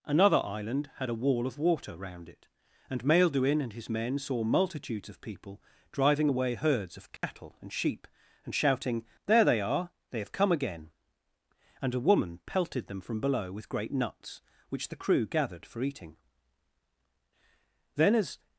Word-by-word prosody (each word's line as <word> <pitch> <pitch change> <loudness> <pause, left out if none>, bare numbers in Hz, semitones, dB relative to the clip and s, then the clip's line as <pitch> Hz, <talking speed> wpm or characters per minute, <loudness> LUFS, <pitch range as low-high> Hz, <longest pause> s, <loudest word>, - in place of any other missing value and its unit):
Another 180 +7 +6
island 110 +8 -4
had 130 -2 -4
a 120 - -1
wall 120 0 +1
of 130 - -5
water 165 - 0
round 90 -1 -10
it, 85 - -20 0.4
and 125 -3 -4
Maelduin 150 -2 +4
and 120 -6 -5
his 115 +1 -11
men 115 +4 -1
saw 135 -4 -2
multitudes 130 - 0
of - - -16
people 100 +1 -11 0.3
driving 145 +2 +4
away 130 -2 +1
herds 120 - 0
of - - -17
cattle - - -9
and - - -14
sheep, - - -2 0.4
and - - -8
shouting, 125 -4 +1 0.2
"There 225 +2 +7
they 115 - +4
are, 145 - -1 0.2
they 115 - -3
have 100 - -8
come 195 -1 +3
again;" 95 - -2 0.9
and 125 -2 -1
a 125 - 0
woman 120 - +3
pelted 170 -10 -2
them 95 -2 -7
from 110 +2 -5
below 125 -9 -1
with 105 +2 -10
great 105 - -4
nuts, 130 -4 -4 0.3
which - - -4
the - - -9
crew - - +2
gathered - - -2
for 115 - -9
eating. 90 - -6 1.8
Then 180 +10 +6
as 215 -5 -1
130 Hz, 170 wpm, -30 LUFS, 110-150 Hz, 1.8 s, There